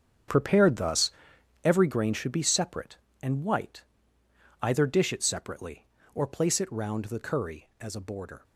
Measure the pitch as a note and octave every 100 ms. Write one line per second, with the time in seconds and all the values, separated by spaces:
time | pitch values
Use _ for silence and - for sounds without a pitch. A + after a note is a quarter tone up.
0 | _ _ _ C#3 - G3 G3 A2 E2+ D#2+
1 | - - - - _ _ - F3+ F3+ A#2+
2 | A2 A2 C3 E3 D#3 - E3+ - - -
3 | _ _ C3 C3+ F3+ E3 F#2+ - _ _
4 | _ _ _ _ _ _ A2 C3 D3 F#3
5 | F#3 G#2 - F2 - - F2 D2 _ _
6 | _ - C#3 - E3 - F#3+ A2+ G#2 G#2+
7 | G2+ A#2 - D3+ F2 D#2 _ _ A2 G#2
8 | F#2+ G2 F2+ F2 _